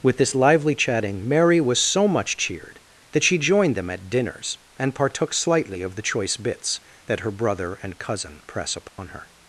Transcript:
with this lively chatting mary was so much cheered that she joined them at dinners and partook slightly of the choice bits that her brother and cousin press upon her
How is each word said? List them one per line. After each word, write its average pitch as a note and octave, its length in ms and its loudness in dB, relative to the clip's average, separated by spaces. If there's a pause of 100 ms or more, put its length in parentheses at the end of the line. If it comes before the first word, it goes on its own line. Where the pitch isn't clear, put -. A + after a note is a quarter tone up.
with C3 140 4
this - 180 2
lively D3 400 4
chatting G#2 520 -2
mary E3+ 340 4
was B2 180 2
so - 280 2
much C#3 300 0
cheered - 420 -8 (320)
that D3+ 120 2
she F#3 140 4
joined D#3+ 380 4
them F2+ 140 -4
at F#2 200 -8
dinners - 480 -2 (200)
and C3 180 -2
partook - 380 0
slightly D3+ 480 0
of F#2 140 -6
the G#2+ 60 -8
choice - 360 -2
bits - 420 -6 (260)
that G2+ 160 -2
her G#2+ 100 -2
brother G2 500 -2
and F#2+ 160 -10
cousin F2+ 500 -8
press - 280 -6
upon F2 320 -14
her - 220 -16 (180)